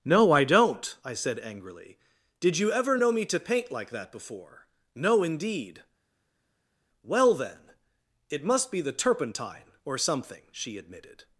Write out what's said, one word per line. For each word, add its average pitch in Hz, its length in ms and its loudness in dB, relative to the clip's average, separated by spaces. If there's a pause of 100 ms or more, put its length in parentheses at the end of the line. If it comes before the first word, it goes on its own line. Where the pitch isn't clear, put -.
"No, 185 280 6
I 143 120 6
don't," 156 640 4
I 131 80 -8
said 113 280 -4
angrily; 92 580 -14 (400)
"did 170 180 2
you 208 140 2
ever 254 260 0
know 240 160 2
me 220 140 -2
to 175 140 -2
paint 240 300 -4
like 110 200 -10
that 104 240 -10
before?" 95 520 -16 (300)
"No, 202 280 2
indeed!" 160 600 -4 (1200)
"Well, 233 300 4
then!" 110 380 -8 (580)
"It 147 160 -6
must 254 260 0
be 185 80 -4
the 139 140 -6
turpentine, 113 760 -4 (120)
or 135 140 -6
something," 127 460 -4 (100)
she 104 240 -12
admitted. 90 480 -20 (140)